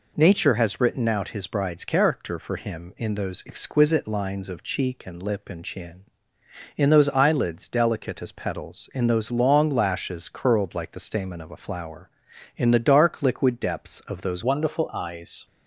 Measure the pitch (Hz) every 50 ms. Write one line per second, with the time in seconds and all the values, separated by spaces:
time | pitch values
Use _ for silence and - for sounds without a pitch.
0 | _ _ _ - 151 180 202 - - 151 113 117 117 101 - - 127 117 - 135
1 | 117 113 110 104 95 - - 104 95 - - 104 98 90 87 - - - - 175
2 | 208 175 139 _ - - 87 82 - - 98 - - 104 87 82 85 87 - -
3 | 117 107 104 104 101 95 90 - - - - - - - - 147 151 147 165 -
4 | - - 107 104 98 95 98 98 92 98 90 82 _ - - - 135 127 123 _
5 | - 92 87 85 95 104 104 98 _ - 92 82 85 - - 95 87 85 85 92
6 | 98 _ _ _ _ _ _ _ _ _ - - - - _ - 147 143 156 151
7 | 143 139 - 135 139 151 160 143 101 87 82 87 - - - 117 117 117 117 107
8 | - - 92 - 90 - - - - 101 85 87 76 82 87 - - - - 135
9 | 120 117 117 113 110 - 120 120 120 131 143 147 156 156 143 120 104 98 92 -
10 | - - 90 82 - - - - - 127 117 107 101 90 - 87 85 - - 92
11 | - - - 104 95 92 90 82 82 85 85 - - - 95 87 85 80 80 78
12 | 87 _ _ _ _ _ - - - - _ - 135 120 120 117 117 147 139 143
13 | 165 165 - - 143 131 123 - - 131 120 - - 90 85 82 _ - - -
14 | - - 101 90 - 95 90 87 92 123 139 147 156 151 - - 151 - - 101
15 | 90 87 87 85 85 - - - - _ _ _ _